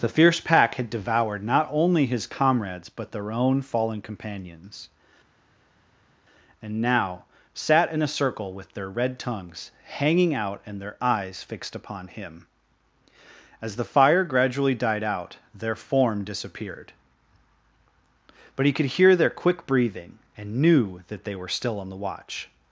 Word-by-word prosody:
The 115 - 0
fierce 165 +7 +6
pack 160 -9 +5
had 125 -3 -5
devoured 110 -2 -1
not 130 +7 +2
only 160 -1 +4
his 125 -3 -2
comrades, 110 -10 -1
but - - -11
their 105 +1 -7
own 130 +3 +2
fallen 115 -5 -2
companions, 100 -3 -12 1.8
and 110 +1 -5
now 115 -7 0 0.3
sat 160 +2 +3
in 155 -1 -2
a 150 -1 0
circle 130 -10 -2
with 95 0 -15
their 95 -1 -8
red 125 +5 -3
tongues 95 -9 -8
hanging 165 +3 +2
out 100 -6 -4
and 100 -2 -10
their 105 +1 -9
eyes 100 -7 -1
fixed - - -10
upon 100 -3 -11
him. 85 -3 -14 1.2
As 110 -2 -7
the 120 0 -3
fire 145 - +6
gradually 130 -2 +2
died 110 -3 -1
out 105 -5 -4
their 110 0 -4
form 110 -2 +1
disappeared; 100 -1 -9 1.6
but 135 - 0
he 145 - +6
could 140 +1 0
hear 185 +7 +7
their 165 - +4
quick 175 -1 -1
breathing, 120 -10 -1 0.2
and 105 +5 -6
knew 125 - +4
that 105 -3 -11
they 105 -2 -5
were 90 -1 -10
still 110 -2 -2
on 95 0 -10
the 95 - -11
watch. 100 0 -8
115 Hz, 150 wpm, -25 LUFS, 100-135 Hz, 1.8 s, hear